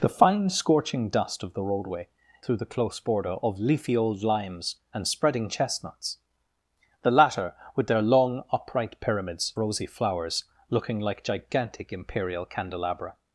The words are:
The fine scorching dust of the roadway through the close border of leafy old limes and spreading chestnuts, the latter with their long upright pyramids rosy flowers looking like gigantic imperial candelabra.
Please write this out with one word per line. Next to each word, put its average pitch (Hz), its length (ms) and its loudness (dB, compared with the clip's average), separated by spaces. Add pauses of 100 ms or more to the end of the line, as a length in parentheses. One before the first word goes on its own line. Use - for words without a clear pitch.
The 175 80 4
fine 196 400 4
scorching 143 600 0
dust - 340 -2
of 92 100 -10
the - 80 -6
roadway 95 460 -4 (360)
through 120 140 0
the 107 80 -6
close 113 340 -4
border 95 420 -2
of 104 160 -2
leafy 127 380 0
old 110 260 0
limes 101 600 -2 (120)
and 104 140 -4
spreading 131 400 0
chestnuts, - 680 -4 (880)
the 123 80 4
latter 123 440 4 (220)
with 135 100 0
their 110 140 4
long 127 500 4
upright - 480 -2
pyramids 95 580 -2
rosy 107 300 -2
flowers 87 580 -4 (240)
looking 113 320 0
like 104 240 -4
gigantic 107 680 -4
imperial 92 540 -4
candelabra. 90 720 -6 (200)